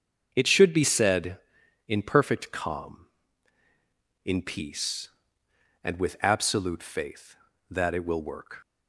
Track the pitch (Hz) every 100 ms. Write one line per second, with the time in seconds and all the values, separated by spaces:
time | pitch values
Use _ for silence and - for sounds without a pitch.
0 | _ _ _ - 131 - 196 160 - -
1 | 104 92 87 92 _ _ _ _ - 104
2 | - 147 - 117 - - 82 73 - -
3 | - _ _ _ _ _ _ _ _ _
4 | _ _ - 92 90 - 73 - - -
5 | - _ _ _ _ _ _ _ 90 87
6 | 90 - 98 107 - 110 92 85 - 82
7 | 73 - - - _ _ _ 87 87 87
8 | 85 82 73 - - - _ _